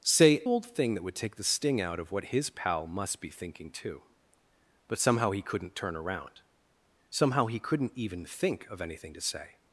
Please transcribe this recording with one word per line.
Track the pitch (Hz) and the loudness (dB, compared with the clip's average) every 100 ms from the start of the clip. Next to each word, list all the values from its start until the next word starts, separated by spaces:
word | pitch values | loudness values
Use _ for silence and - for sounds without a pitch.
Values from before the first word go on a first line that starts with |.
Say | - - 156 151 | 4 10 10 8
old | 247 240 - | 4 0 0
thing | - 123 | 0 0
that | 101 | 0
would | 92 | -4
take | - 110 - | -4 -6 -4
the | |
sting | - - 147 123 | -2 0 2 2
out | 90 85 | 0 -4
of | 82 | -4
what | 98 - | -4 0
his | 127 143 | -2 -2
pal | - 90 82 82 | -4 -2 -2 -2
must | 90 98 - | -6 -6 -6
be | 80 | -10
thinking, | - 87 - 78 | -10 -12 -12 -14
too. | - 104 73 _ _ _ _ _ _ _ _ - | -10 -10 -10 _ _ _ _ _ _ _ _ -10
But | 113 | 2
somehow | - 117 113 | 4 4 2
he | 98 | -2
couldn't | - 104 - - | -4 -6 -6 -6
turn | 98 | -6
around. | 80 85 90 69 - _ _ _ _ _ _ _ | -4 -4 -6 -8 -18 _ _ _ _ _ _ _
Somehow | - 143 131 | 0 2 2
he | 113 113 | 0 -2
couldn't | - 156 127 | -2 0 0
even | 127 110 90 | -2 -6 -6
think | 80 - 190 98 - | -10 -4 -2 -2 -8
of | 95 | -8
anything | 82 78 80 | -8 -8 -14
to | 80 | -8
say. | - 78 76 _ _ | -6 -6 -12 _ _